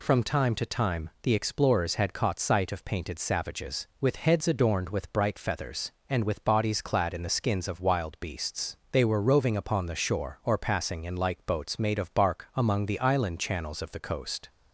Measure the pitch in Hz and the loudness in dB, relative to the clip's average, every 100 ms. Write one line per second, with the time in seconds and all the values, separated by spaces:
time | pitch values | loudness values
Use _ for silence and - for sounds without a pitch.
0 | - 131 110 147 131 110 120 - 104 85 | 4 2 4 2 2 0 -2 0 0 0
1 | 78 _ - 107 - - 143 107 85 - | -6 _ 0 0 0 2 4 4 2 0
2 | 98 - 107 - - 110 92 98 - 95 | -2 2 0 0 2 2 2 -6 -4 -4
3 | 85 87 - 92 82 - 67 - - _ | -4 -8 -2 -2 -2 -8 -8 -8 -10 _
4 | 135 - 160 165 170 127 117 98 87 101 | -2 0 2 2 2 2 4 2 0 -4
5 | - 107 104 - - 92 69 - - _ | -2 0 0 -2 -6 -6 -6 -8 -10 _
6 | _ 131 104 104 - 107 110 107 - 98 | _ -2 0 0 2 2 2 -2 -2 0
7 | 85 85 87 - 123 98 90 87 92 90 | 0 -4 -4 -2 0 0 -2 0 2 2
8 | 80 - 82 - - - - - _ 135 | 0 -8 -10 -6 -8 -6 -10 -10 _ 2
9 | 117 107 107 143 123 104 - 104 87 78 | 4 4 4 4 4 -2 0 -2 -2 -4
10 | - 92 69 - - 110 - 98 - 82 | -2 -2 -2 -6 -2 0 0 -2 -2 -6
11 | 85 90 92 87 - 82 71 - 110 104 | -6 -2 -2 -2 -2 -2 -2 -2 0 0
12 | 87 - 98 87 - - 117 101 101 101 | 0 4 4 2 -6 0 2 2 0 0
13 | 127 139 101 82 - 90 80 76 - - | 2 2 0 -2 -4 -4 -4 -8 -8 -8
14 | - 76 65 - - _ _ | -6 -6 -4 -10 -12 _ _